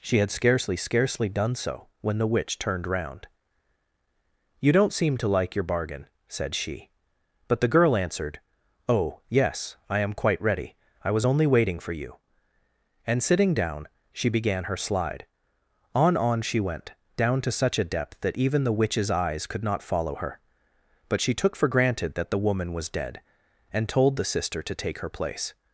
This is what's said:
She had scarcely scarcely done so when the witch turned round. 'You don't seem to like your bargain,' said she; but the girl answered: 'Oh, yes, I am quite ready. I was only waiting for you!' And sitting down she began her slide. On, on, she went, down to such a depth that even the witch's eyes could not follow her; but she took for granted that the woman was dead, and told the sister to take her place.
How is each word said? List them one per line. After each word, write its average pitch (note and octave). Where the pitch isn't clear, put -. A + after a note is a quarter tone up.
She -
had G2+
scarcely A#2+
scarcely A#2
done G#2+
so -
when G#2
the A2
witch A2
turned F2+
round. F2
'You C#3
don't F#3
seem D3+
to A#2
like F#2
your G2
bargain,' D#2+
said -
she; -
but A#2+
the A#2+
girl D#3
answered: E2+
'Oh, F#2+
yes, -
I G2+
am G#2
quite G#2
ready. F#2+
I F#2+
was A2
only C#3+
waiting A2+
for -
you!' C#2
And A#2+
sitting F3+
down D#2
she -
began G#2+
her F#2
slide. -
On, D#3+
on, A#2
she A2+
went, E2+
down B2
to A#2+
such -
a G#2
depth E2
that -
even C3+
the A#2+
witch's G#2+
eyes E2+
could G#2
not G#2
follow E2
her; -
but G#2
she B2+
took -
for D3
granted B2
that -
the G2+
woman F#2+
was E2
dead, C2
and A2
told C3+
the G2
sister -
to -
take -
her E2
place. -